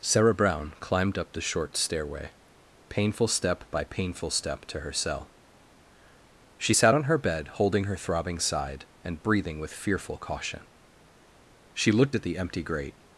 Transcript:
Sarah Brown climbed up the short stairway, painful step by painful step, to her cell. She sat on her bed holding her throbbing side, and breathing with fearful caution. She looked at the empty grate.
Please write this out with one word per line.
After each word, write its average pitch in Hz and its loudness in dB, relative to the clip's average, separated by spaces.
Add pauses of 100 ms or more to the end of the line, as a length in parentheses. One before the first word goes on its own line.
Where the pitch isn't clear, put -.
Sarah 110 6
Brown 78 2
climbed 95 0
up 87 -4
the - -6
short - -2
stairway, 73 -4 (580)
painful 104 2
step - 0
by 78 -2
painful 90 -4
step, - -4
to - -8
her 73 -8
cell. 71 -4 (1300)
She - 0
sat 113 6
on 147 2
her 156 2
bed 80 -2
holding 101 2
her 98 -2
throbbing 85 -2
side, 69 -4 (180)
and 85 -6
breathing 87 0
with 76 -8
fearful - -4
caution. - -8 (1120)
She - 4
looked 123 4
at 110 -2
the 87 -2
empty 90 -4
grate. 76 -6 (200)